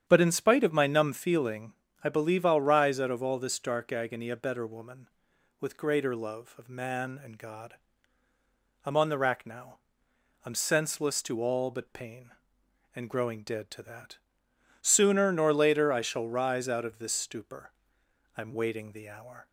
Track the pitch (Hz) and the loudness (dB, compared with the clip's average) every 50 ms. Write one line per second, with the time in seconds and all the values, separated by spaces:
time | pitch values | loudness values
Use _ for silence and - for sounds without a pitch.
0 | _ _ 180 170 175 170 170 - _ 214 240 285 247 180 156 151 143 139 143 151 | _ _ 6 8 8 4 2 4 _ 4 4 6 4 2 4 4 2 4 4 4
1 | 151 147 123 - - 180 170 160 135 113 107 107 110 113 - _ _ _ _ _ | 4 2 -2 -4 -2 0 0 0 0 -2 -4 -6 -12 -16 -20 _ _ _ _ _
2 | - 151 147 156 151 165 185 185 170 175 160 151 139 143 151 151 147 143 135 131 | -6 -2 -2 0 0 2 0 2 4 4 2 4 4 6 6 6 6 4 2 0
3 | 135 127 127 117 131 131 135 127 127 123 - - - 135 120 120 117 - 131 117 | -2 -4 -4 -4 -2 -4 -2 -2 -4 -6 -6 -6 -4 -4 -4 -4 -4 -4 -6 -4
4 | 117 113 120 117 117 120 123 113 - 135 127 120 117 110 113 113 113 120 127 131 | -4 -6 -8 -8 -6 -6 -6 -4 -4 -6 -4 -4 -6 -8 -10 -14 -16 -18 -20 -20
5 | 123 _ _ _ _ _ _ _ _ _ _ _ - 135 - - - 151 147 147 | -20 _ _ _ _ _ _ _ _ _ _ _ -8 -8 -8 -4 -2 0 0 2
6 | 135 131 123 113 113 107 107 113 120 - - - 117 127 127 127 127 131 127 127 | 0 0 -4 -4 -6 -8 -8 -10 -14 -18 -20 -20 -20 -16 -10 -8 -6 -4 -4 -4
7 | 127 131 131 139 139 120 110 110 - 113 110 107 113 117 - _ _ _ _ _ | -4 -6 -8 -14 -16 -18 -16 -16 -16 -14 -14 -14 -16 -18 -18 _ _ _ _ _
8 | _ _ _ _ _ _ _ _ _ _ _ _ _ _ _ _ _ 143 143 151 | _ _ _ _ _ _ _ _ _ _ _ _ _ _ _ _ _ 0 2 2
9 | 156 156 151 135 135 131 123 - - 117 110 123 127 127 - _ _ _ _ _ | 2 2 0 2 2 0 0 -2 -8 -16 -16 -16 -18 -20 -20 _ _ _ _ _
10 | _ _ _ _ _ _ _ _ _ 127 120 - - - 170 156 156 151 - - | _ _ _ _ _ _ _ _ _ -8 -6 -6 -2 2 2 0 0 -2 -4 -2
11 | 151 143 - - - - 127 113 117 123 127 127 127 131 120 127 123 _ _ - | -2 -2 -2 -4 -4 -4 -4 -2 0 0 0 0 -2 -2 -4 -8 -10 _ _ -16
12 | 127 113 113 127 127 120 - _ _ _ _ _ _ _ _ _ _ _ _ 123 | -16 -16 -16 -20 -20 -20 -20 _ _ _ _ _ _ _ _ _ _ _ _ -12
13 | 120 110 131 127 123 120 113 110 104 - 117 107 107 _ - - 113 113 117 117 | -10 -4 -2 -2 -2 -2 -4 -8 -8 -8 -8 -8 -8 _ -16 -18 -16 -18 -18 -18
14 | 123 _ - _ _ _ _ _ _ _ _ _ _ _ _ _ - - - - | -18 _ -20 _ _ _ _ _ _ _ _ _ _ _ _ _ 0 2 4 6
15 | 202 202 196 196 196 196 185 160 156 156 147 147 151 151 151 147 151 147 131 120 | 6 6 6 4 4 2 2 4 4 4 6 6 6 6 6 6 4 4 2 0
16 | 113 - - 123 113 117 117 127 127 131 127 127 123 131 120 117 117 113 107 - | 0 -2 -4 -4 -4 -2 -2 0 0 0 0 -2 -2 -2 -2 -2 -2 -6 -8 -8
17 | 113 107 - - - - - 113 104 _ 131 139 - - _ _ _ _ _ _ | -6 -4 -4 -4 -6 -6 -10 -12 -10 _ -16 -16 -16 -18 _ _ _ _ _ _
18 | _ _ _ _ _ _ _ - 110 110 110 113 113 113 107 110 107 107 104 107 | _ _ _ _ _ _ _ -10 -10 -8 -4 -2 -2 -2 -2 -6 -12 -14 -16 -16
19 | 107 104 104 107 113 123 123 120 - _ | -16 -16 -18 -18 -18 -18 -20 -20 -20 _